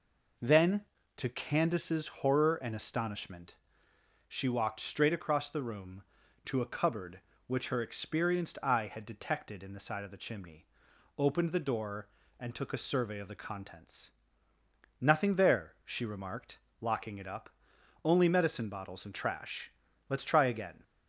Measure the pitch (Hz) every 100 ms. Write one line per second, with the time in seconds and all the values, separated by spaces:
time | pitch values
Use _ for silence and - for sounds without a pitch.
0 | _ _ _ _ 120 151 175 202 - _
1 | _ - 123 - - 151 165 170 - 160
2 | 151 - 139 143 156 165 123 110 - 127
3 | 113 101 - 87 87 - _ _ _ _
4 | _ _ _ - 131 120 110 - - -
5 | 151 165 - 147 - 151 123 104 92 95
6 | - _ _ _ - 131 120 - 170 110
7 | 90 90 _ _ - 127 - 127 113 -
8 | - 160 175 180 170 - 139 120 107 117
9 | 107 110 - 151 - 101 95 98 - 104
10 | 101 95 - 107 87 78 _ _ _ _
11 | _ - 143 143 170 160 139 113 107 104
12 | - _ _ _ 123 - 139 127 - 135
13 | 110 104 95 104 - 101 98 82 - -
14 | - _ _ _ _ _ _ _ _ _
15 | 131 151 202 185 185 113 80 _ - -
16 | 117 101 95 117 - - _ _ 113 110
17 | 113 98 92 107 - _ _ _ _ _
18 | 147 180 175 180 165 - 110 98 95 95
19 | 104 - 120 80 - - - _ _ _
20 | _ 135 - 160 131 110 92 80 - _